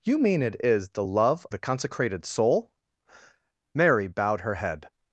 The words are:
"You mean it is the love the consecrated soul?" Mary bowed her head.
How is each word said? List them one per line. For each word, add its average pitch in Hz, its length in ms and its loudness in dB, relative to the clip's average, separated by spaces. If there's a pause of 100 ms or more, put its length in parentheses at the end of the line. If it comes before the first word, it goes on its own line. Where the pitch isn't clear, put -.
"You 269 140 0
mean 196 240 2
it 117 240 -2
is 104 240 2
the 104 140 -4
love 107 480 0
the - 80 -8
consecrated 131 680 -4
soul?" 135 480 0 (1040)
Mary 139 320 2
bowed 104 320 -2
her 104 140 -4
head. 85 360 -6 (220)